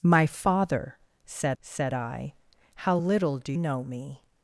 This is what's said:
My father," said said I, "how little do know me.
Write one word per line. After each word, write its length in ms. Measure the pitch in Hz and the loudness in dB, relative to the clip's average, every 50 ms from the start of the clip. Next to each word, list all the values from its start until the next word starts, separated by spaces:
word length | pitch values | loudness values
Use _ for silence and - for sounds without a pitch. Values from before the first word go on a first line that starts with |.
| - | 6
My 220 | 175 175 160 160 | 6 6 6 6
father," 720 | 151 - - - 196 185 190 196 - 143 120 - 131 - _ - _ _ _ _ | 2 0 0 0 2 2 2 2 0 0 -4 -4 -8 -16 _ -20 _ _ _ _
said 320 | - - - - 139 131 _ | -16 -8 -4 -2 -2 -2 _
said 320 | - - - - 143 131 | -8 -12 -6 -4 -4 -2
I, 420 | 131 127 120 117 - - 131 143 _ _ _ _ _ _ _ _ _ | -2 -4 -6 -6 -8 -8 -10 -10 _ _ _ _ _ _ _ _ _
"how 220 | - - 190 180 | -4 0 0 2
little 440 | 175 170 180 202 208 185 156 139 131 | 2 2 2 2 2 2 0 -2 -2
do 140 | - - 139 | -4 -4 -4
know 260 | 165 170 156 135 127 | -2 -2 -2 -2 -4
me. 420 | 127 135 123 123 131 139 135 - _ _ _ _ | -4 -8 -10 -10 -10 -12 -14 -16 _ _ _ _